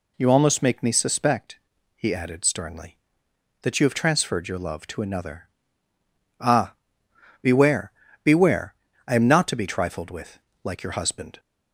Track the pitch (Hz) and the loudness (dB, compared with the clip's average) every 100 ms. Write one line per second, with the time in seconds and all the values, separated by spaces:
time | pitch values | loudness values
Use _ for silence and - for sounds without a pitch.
0 | _ _ 127 135 147 - 135 - 120 - | _ _ 4 6 4 2 0 0 -2 0
1 | 151 - 151 120 - - _ _ _ _ | -2 -2 -2 -2 -8 -20 _ _ _ _
2 | 110 87 85 82 - - 82 80 82 _ | -4 -4 -8 -4 -4 -4 -8 -12 -18 _
3 | _ _ _ _ _ _ 131 - 143 - | _ _ _ _ _ _ -6 0 0 2
4 | 160 151 - 90 87 92 87 78 - - | -2 -2 -2 -6 -6 -8 -6 -8 -10 -8
5 | 101 95 85 76 _ _ _ _ _ _ | -6 -6 -8 -14 _ _ _ _ _ _
6 | _ _ _ _ 123 120 92 _ _ _ | _ _ _ _ 2 2 0 _ _ _
7 | _ _ - _ 131 127 143 123 101 _ | _ _ -20 _ 2 4 4 2 -6 _
8 | _ _ 147 160 180 87 87 _ _ _ | _ _ 2 6 4 2 -6 _ _ _
9 | - 120 120 156 - 127 92 - 87 - | 0 2 6 4 2 -4 -6 -2 -4 -4
10 | 85 87 78 - _ _ 101 87 - - | -10 -12 -14 -20 _ _ -10 -8 -8 -6
11 | 85 - 80 - _ _ _ | -6 -8 -16 -18 _ _ _